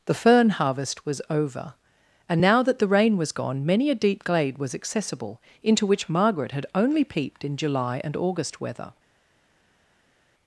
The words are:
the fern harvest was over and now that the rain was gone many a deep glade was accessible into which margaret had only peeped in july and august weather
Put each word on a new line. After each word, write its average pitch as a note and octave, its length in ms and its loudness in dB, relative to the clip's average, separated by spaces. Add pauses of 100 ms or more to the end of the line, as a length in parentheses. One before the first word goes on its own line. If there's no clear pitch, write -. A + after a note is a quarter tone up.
the E3 80 -2
fern A#3 380 6
harvest C#3 540 -4
was C#3+ 240 -6
over D3+ 440 -4 (560)
and E3 120 2
now G3+ 220 6
that B3+ 180 0
the G#3+ 80 2
rain G3+ 300 4
was D#3+ 160 -2
gone B2+ 340 -4
many A3 260 2
a C#4 40 0
deep G3+ 300 0
glade D3 340 0
was C3+ 160 -6
accessible B2+ 640 -8 (220)
into G#3+ 240 2
which G3 240 0
margaret E3+ 400 0
had C3+ 240 -6
only C#4 300 2
peeped - 400 -6
in C#3+ 120 -4
july C3 460 -2
and D3 140 -6
august F3+ 440 -4
weather - 340 -10 (1500)